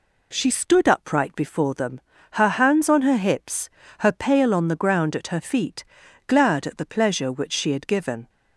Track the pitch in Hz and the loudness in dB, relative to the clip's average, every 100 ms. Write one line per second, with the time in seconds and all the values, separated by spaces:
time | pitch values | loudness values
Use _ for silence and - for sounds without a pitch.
0 | _ _ _ - 262 - - 359 285 - | _ _ _ -4 -2 -2 2 4 4 0
1 | - 151 135 - 151 - 143 131 127 131 | 0 -2 -2 -4 -6 -2 -4 -4 -8 -8
2 | _ _ _ - 214 - 262 302 302 302 | _ _ _ 0 0 2 2 4 4 2
3 | 262 254 190 143 - - - _ - - | 2 0 0 -2 -4 -10 -10 _ -20 0
4 | 214 - - 277 254 185 165 160 196 185 | 0 0 0 2 2 2 0 0 0 2
5 | 156 151 - 170 - 262 180 - - _ | 0 -4 -6 -8 -4 -2 -2 -8 -20 _
6 | - _ - 269 262 147 - - 175 - | -20 _ 0 2 2 0 -4 -10 -8 0
7 | 220 175 135 131 139 - 160 139 - 202 | 0 0 -4 -4 -6 -4 -4 -4 -2 -4
8 | 175 117 117 _ _ | -4 -8 -12 _ _